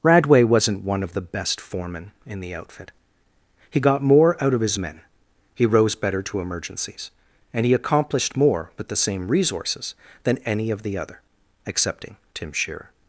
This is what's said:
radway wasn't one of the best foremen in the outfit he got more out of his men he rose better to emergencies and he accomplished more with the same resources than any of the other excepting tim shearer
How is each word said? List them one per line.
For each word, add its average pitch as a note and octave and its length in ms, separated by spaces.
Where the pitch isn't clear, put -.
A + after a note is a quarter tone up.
radway D3 400
wasn't A2 400
one G2 200
of F2+ 100
the G2 80
best F#2 400
foremen F2+ 500
in G#2+ 140
the F2+ 160
outfit - 360
he D3 100
got C#3 220
more D3+ 420
out C3+ 100
of A#2+ 80
his G#2 180
men D#2+ 240
he A#2+ 120
rose A2 280
better G2 280
to G2 180
emergencies - 720
and A#2 120
he B2 80
accomplished C#3 640
more A2+ 420
with G#2+ 100
the G#2+ 80
same F#2+ 320
resources - 680
than B2 220
any A2 240
of G#2+ 140
the G2 140
other D#2 220
excepting - 500
tim D2 200
shearer - 380